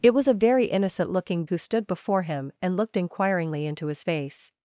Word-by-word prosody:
It 240 +1 +9
was 280 0 +3
a 265 - +7
very 235 +3 +5
innocent 190 -3 0
looking 180 -2 -1
who 175 +3 -2
stood 225 +5 -1
before 190 +1 -1
him 140 -4 -6
and 185 0 -1
looked 215 +1 0
inquiringly 175 -4 -1
into 150 +1 -5
his 150 -1 -3
face. 150 -5 -4
185 Hz, 205 wpm, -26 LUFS, 160-205 Hz, -, It